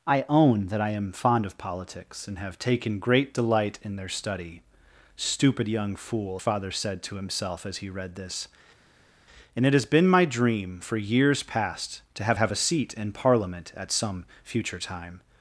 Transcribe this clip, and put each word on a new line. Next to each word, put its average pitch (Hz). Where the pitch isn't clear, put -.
I 139
own 127
that 107
I 107
am 101
fond 117
of 95
politics, -
and 101
have 98
taken 120
great 127
delight 110
in 101
their 95
study 87
("Stupid -
young 104
fool!" 98
father 98
said 95
to -
himself 95
as 95
he 98
read 92
this) 92
and 120
it 139
has 139
been 165
my 180
dream 113
for -
years 127
past -
to 104
have 110
have 107
a 104
seat -
in 107
Parliament 98
at 95
some 95
future -
time. 87